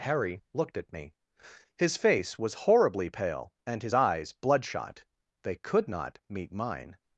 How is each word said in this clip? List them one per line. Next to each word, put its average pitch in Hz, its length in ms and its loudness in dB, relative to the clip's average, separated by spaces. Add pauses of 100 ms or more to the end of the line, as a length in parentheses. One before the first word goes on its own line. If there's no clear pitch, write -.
Harry 113 400 -2 (120)
looked 156 240 -2
at 87 140 -8
me. 76 220 -10 (640)
His 175 200 2
face 143 420 2
was 113 160 -2
horribly 107 560 4
pale 80 420 -4 (140)
and 117 160 -6
his 113 120 0
eyes 90 400 2
bloodshot; - 720 -2 (380)
they 92 140 -4
could 214 320 0
not 82 400 -8
meet 95 240 -8
mine. 90 460 -8 (200)